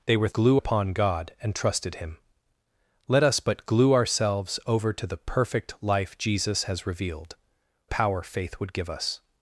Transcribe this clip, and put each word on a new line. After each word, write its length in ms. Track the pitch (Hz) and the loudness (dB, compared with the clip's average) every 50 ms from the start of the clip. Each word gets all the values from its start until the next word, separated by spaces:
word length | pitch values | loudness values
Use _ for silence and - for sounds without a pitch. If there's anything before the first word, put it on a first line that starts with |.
| _ | _
They 100 | - 113 | 2 2
were 120 | 107 110 104 | 2 2 0
glue 280 | - - 110 123 135 | 2 4 4 6 6
upon 380 | 135 - - 117 107 98 95 92 | 4 2 2 0 0 0 0 0
God 400 | 107 104 98 87 82 82 - - _ | 2 2 2 2 -2 -6 -10 -12 _
and 140 | - 104 101 | -4 -4 -4
trusted 400 | - - 107 - - - 92 - | 0 -2 -2 -2 -2 -6 -6 -8
Him. 220 | - 87 80 80 _ _ _ _ _ _ _ _ _ _ _ _ _ _ _ _ _ _ | -8 -10 -10 -12 _ _ _ _ _ _ _ _ _ _ _ _ _ _ _ _ _ _
Let 160 | - 123 139 151 | 2 4 4 4
us 160 | 143 - - | 4 2 2
but 260 | - 117 104 - - | -2 -2 -4 -4 -2
glue 280 | - 113 113 127 135 135 | 2 4 6 6 6 6
ourselves 680 | 123 113 - - - 110 104 101 101 98 - - - - | 4 4 2 0 0 0 0 0 -2 -4 -6 -8 -8 -2
over 280 | - 117 113 107 110 104 | -2 -2 0 0 -2 -4
to 120 | - - | -4 -6
the 120 | 90 - | -8 -8
perfect 580 | - _ - - 127 123 - - 117 - - - _ | -8 _ -2 0 0 0 0 -2 -4 -4 -6 -16 _
life 380 | - 104 101 98 95 - - | -2 0 0 0 0 -4 -8
Jesus 460 | _ - 110 104 95 - 107 101 - - | _ -2 -2 0 0 -2 -2 -2 -2 -2
has 220 | - 95 87 - | -4 -6 -6 -4
revealed, 500 | 95 90 - 98 90 80 76 80 - - _ _ _ _ _ _ _ _ _ _ _ | -8 -6 -4 -6 -6 -6 -10 -12 -16 -20 _ _ _ _ _ _ _ _ _ _ _
power 320 | - - 113 104 95 90 | -2 0 2 2 0 -2
faith 360 | - - - 101 92 85 - - | -6 -6 -6 -4 -4 -4 -6 -8
would 140 | 104 92 | -8 -6
give 160 | - 98 87 87 | -6 -6 -6 -6
us. 320 | 78 69 - - - - _ _ _ _ | -8 -6 -6 -8 -8 -10 _ _ _ _